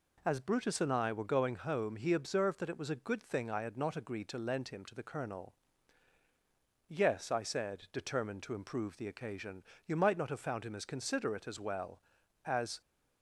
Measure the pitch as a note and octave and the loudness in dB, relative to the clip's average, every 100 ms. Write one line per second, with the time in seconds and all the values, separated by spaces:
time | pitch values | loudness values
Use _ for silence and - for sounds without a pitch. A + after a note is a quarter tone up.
0 | _ _ F3 C3+ - A#3+ A#3 - D3+ B2+ | _ _ 0 0 2 2 2 2 4 4
1 | A2+ G#2+ G#2 C#3 B2+ A#2+ D3+ C#3 A2 A2 | 4 0 4 4 4 0 0 0 0 0
2 | D3+ E3+ C3 F#3+ G3 F3+ D#3+ - C#3+ D3 | 2 2 4 2 2 0 -6 -4 -4 -4
3 | - A#3 - C#3 A2+ G#2+ A2+ G#2 D3+ D#3+ | -2 -2 0 0 2 0 -2 0 -2 -2
4 | A#2+ A2+ G2+ B2+ A2+ C3+ B2 G2+ G2 - | -4 -4 -4 -4 0 0 -2 -8 -10 -10
5 | - D#3 A#2+ F#2+ F#2 _ _ _ _ _ | -6 -4 -4 -6 -10 _ _ _ _ _
6 | _ _ _ _ _ _ _ _ _ D#3+ | _ _ _ _ _ _ _ _ _ 4
7 | F#3+ G#2 - A#2 G#2 C3+ G#2 G2 - B2+ | 4 4 0 0 2 -2 -2 -4 -6 -6
8 | - C3+ G#2+ G2 - A2 F#2+ C3 G#2 - | -2 -2 0 -6 -6 -6 -4 -2 -2 -4
9 | G#2 - A#2 G2 G#2+ F#2+ - - - D#3+ | -8 -6 -8 -6 -8 -12 -16 -20 -4 4
10 | G3 F3 C#3 C#3+ - A#2 A2+ G#2 - C3+ | 4 4 -2 -2 -2 -2 -2 -6 -6 -4
11 | - C4+ C#3+ G2+ - G#2 G#2 G2 F2+ F2 | -2 0 0 -2 -6 -6 -2 -2 -2 -8
12 | _ _ _ _ - B2+ A#2+ - _ _ | _ _ _ _ 0 2 2 -6 _ _
13 | _ _ | _ _